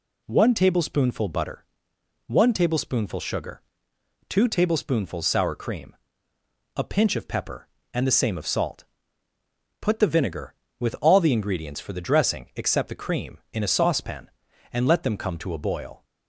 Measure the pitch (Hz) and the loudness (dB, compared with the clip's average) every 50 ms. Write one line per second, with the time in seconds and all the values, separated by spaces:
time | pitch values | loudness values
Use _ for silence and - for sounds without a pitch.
0 | _ _ _ _ _ - 110 147 208 254 226 - 190 185 165 175 165 - - 147 | _ _ _ _ _ 0 2 4 4 4 4 4 4 4 4 2 -2 0 0 2
1 | 131 123 - - 110 92 76 82 76 - - - _ _ _ _ _ _ _ _ | 2 2 2 0 -4 -2 0 -2 -2 -2 -6 -14 _ _ _ _ _ _ _ _
2 | _ _ _ _ _ - 113 156 226 247 226 - 175 160 160 151 - _ 131 117 | _ _ _ _ _ 0 2 4 4 4 4 2 2 2 2 -2 -2 _ -2 -2
3 | 107 92 - 90 - - - 90 80 90 90 - _ _ _ _ _ _ _ _ | -2 -2 -6 -6 -6 -4 -6 -6 -6 -6 -12 -12 _ _ _ _ _ _ _ _
4 | _ _ _ _ _ _ - 190 240 233 - - 180 165 165 147 - - 131 113 | _ _ _ _ _ _ 0 2 2 2 2 0 2 2 0 -2 0 -2 -2 -2
5 | 98 - - 85 82 - - 107 92 85 76 - - - 104 80 73 - _ _ | 0 -2 -6 -4 -4 0 0 2 2 0 -2 -4 -6 -6 -6 -6 -10 -14 _ _
6 | _ _ _ _ _ _ _ _ _ _ _ _ _ _ _ - - _ - 196 | _ _ _ _ _ _ _ _ _ _ _ _ _ _ _ -6 -6 _ 2 2
7 | 220 208 - 117 - - - 101 - - 62 - - _ _ _ _ _ - 123 | 2 2 2 -4 -4 -2 -4 -4 -4 -4 -12 -12 -14 _ _ _ _ _ -2 0
8 | 131 135 123 - 139 113 92 82 78 - - 113 90 73 - - - _ _ _ | 0 2 2 2 0 0 -2 -2 -4 -4 -2 0 -2 -2 -4 -14 -20 _ _ _
9 | _ _ _ _ _ _ _ _ _ _ _ _ _ _ _ _ - 202 220 220 | _ _ _ _ _ _ _ _ _ _ _ _ _ _ _ _ -2 -2 2 2
10 | 220 165 147 165 139 92 82 78 69 - _ _ _ _ _ _ 123 113 - - | 2 2 4 2 2 2 -2 -6 -10 -10 _ _ _ _ _ _ -2 -2 -2 2
11 | - 156 180 196 170 156 123 110 95 104 95 82 78 73 73 - - - 92 90 | 4 6 6 6 6 4 2 2 0 0 -2 -2 -4 -8 -10 -10 -10 -8 -8 -6
12 | 87 - 139 156 - - - 67 62 - _ - - - - 147 127 - 113 - | -2 2 2 2 2 0 -4 -6 -10 -12 _ -6 -4 -2 -2 -2 -2 -2 -8 -10
13 | - - 175 135 85 65 - - _ _ - 110 107 98 - - - 185 160 - | -6 -6 -4 -4 -6 -8 -14 -18 _ _ -4 -4 -2 0 0 2 2 2 0 -2
14 | - - 80 67 62 _ _ _ _ _ _ _ _ _ - 120 123 131 165 170 | -6 -8 -10 -10 -12 _ _ _ _ _ _ _ _ _ -2 0 4 4 2 2
15 | - 127 107 - - 98 85 78 - 95 85 76 78 101 90 78 69 - - - | 2 -4 -4 -2 -4 -6 -6 -4 -4 -4 -4 -2 -2 -2 -2 -2 -6 -10 -14 -18
16 | _ _ _ _ _ | _ _ _ _ _